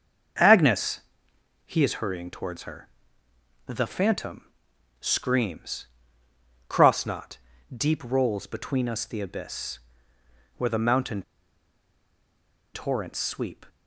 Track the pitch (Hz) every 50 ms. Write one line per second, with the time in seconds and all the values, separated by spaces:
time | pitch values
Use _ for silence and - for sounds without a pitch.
0 | _ _ _ _ _ _ _ - 170 196 220 185 160 127 104 - - - - -
1 | _ _ _ _ _ _ _ _ _ _ _ _ _ _ - 165 147 110 - -
2 | 117 101 92 87 87 87 - - 101 90 87 - - - 78 82 - _ _ _
3 | _ _ _ _ _ _ _ _ _ _ _ _ _ - 120 107 120 - - -
4 | 190 220 214 - - 92 85 - - _ _ _ _ _ _ _ _ _ _ _
5 | - - - - - 127 127 127 117 95 80 - - - - - - _ _ _
6 | _ _ _ _ _ _ _ _ _ _ _ _ _ _ - - 160 131 117 -
7 | - 113 95 85 - - - - _ - - - - _ 131 113 - 151 156 151
8 | - 120 127 135 131 120 107 98 - - - - - - 139 131 123 120 117 -
9 | - - - 107 101 90 - 98 - - - - - - - - - - _ _
10 | _ _ _ _ _ _ - _ _ _ _ - 123 117 113 110 113 117 123 131
11 | 127 - 107 101 - _ _ _ _ _ _ _ _ _ _ _ _ _ _ _
12 | _ _ _ _ _ _ _ _ _ _ _ _ _ _ _ - - 139 135 113
13 | 95 90 - - - - - - 123 95 - _ - - _ _ _